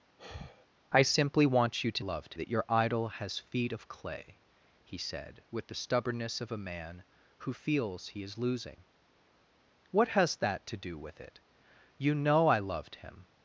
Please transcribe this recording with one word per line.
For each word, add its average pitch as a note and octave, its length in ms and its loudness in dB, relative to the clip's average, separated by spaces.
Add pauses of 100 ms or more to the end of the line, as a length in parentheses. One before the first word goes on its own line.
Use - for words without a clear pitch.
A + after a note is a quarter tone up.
(960)
"I C3+ 60 10
simply D3 460 4
want B2 360 2
you A#2 80 0
to - 120 -6
loved F2+ 360 -6
that E2 140 -6
your A2 180 0
idol A2+ 440 2
has - 280 -8
feet A#2+ 360 -2
of - 160 -12
clay," - 480 -12 (440)
he - 140 -12
said, C#2+ 540 -10
with A2+ 160 -6
the - 80 -12
stubbornness A#2+ 680 -2
of A#2+ 120 -8
a A2 60 -4
man F2 460 -10 (360)
who B2+ 140 -6
feels A#2 560 -4
he G2+ 120 -8
is G2 160 -10
losing. A#2+ 460 -4 (1040)
"What G#3+ 200 4
has F3+ 260 4
that - 320 -2
to G#2+ 100 -8
do F2 180 -8
with D2+ 240 -10
it? - 200 -16 (580)
You C#3+ 160 2
know D3+ 340 6
I A#2 120 6
loved F2+ 360 -6
him." - 300 -16 (180)